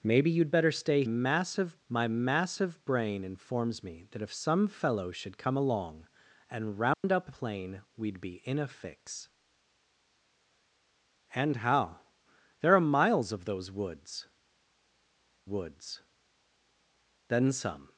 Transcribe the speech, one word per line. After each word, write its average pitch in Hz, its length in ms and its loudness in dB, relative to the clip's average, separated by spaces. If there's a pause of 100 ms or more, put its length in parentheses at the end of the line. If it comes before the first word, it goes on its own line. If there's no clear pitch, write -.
Maybe 135 280 6
you'd 165 200 2
better 160 200 4
stay 143 340 2
massive. 147 840 0
My 117 180 0
massive 147 800 0
brain 110 380 0
informs 113 600 -4
me 85 280 -12
that 107 120 -8
if 104 100 -8
some 185 340 0
fellow 110 440 -2
should - 260 -12
come 131 200 -2
along 92 500 -2 (440)
and 110 280 -6
round 143 320 2
up 180 220 0
plane 98 500 -8 (140)
we'd 104 240 -4
be 90 240 -10
in 135 160 -2
a 143 80 -4
fix." - 600 -14 (2000)
"And 139 220 0
how. 117 420 2 (640)
There 180 160 8
are 190 40 8
miles 147 520 4
of 95 120 -8
those 95 280 -4
woods 95 560 -8 (1200)
woods." 87 560 -8 (1300)
"Then 127 240 4
some." 78 340 -6 (100)